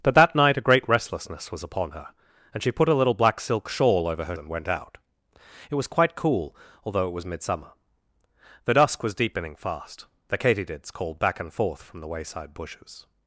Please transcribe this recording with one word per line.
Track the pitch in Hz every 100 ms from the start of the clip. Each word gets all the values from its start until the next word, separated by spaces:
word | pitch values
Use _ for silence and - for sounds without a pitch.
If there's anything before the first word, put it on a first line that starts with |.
But | -
that | 143 165
night | 151 143 135
a | 123
great | 127 -
restlessness | 113 - 85 - 82 -
was | 82
upon | 78 - 85
her, | 78 73 _ _ _ _
and | 110
she | 127
put | - 160
a |
little | 143 127
black | 107 113 -
silk | - 113 -
shawl | - 131 92 82
over | 80
her | 80
and | 85 76
went | 82 80
out. | 82 - - _ _ _ _ - - -
It |
was | 143 -
quite | - 170
cool, | - 165 110 73 _ - _
although | - 98 92
it |
was | 87
midsummer. | 87 85 - 85 80 _ _ _ _ _ _ _ - -
The | -
dusk | 127 151 -
was | 113
deepening | - 117 - 82
fast; | 73 95 76 - - - _ _
the | 104
katydids | 131 104 90 76 -
called | - 85 78
back | 101 -
and | 82
forth | - 101 73
from | - 90
the | 78
wayside | 82 78 85 76
bushes. | 76 80 - - - _ _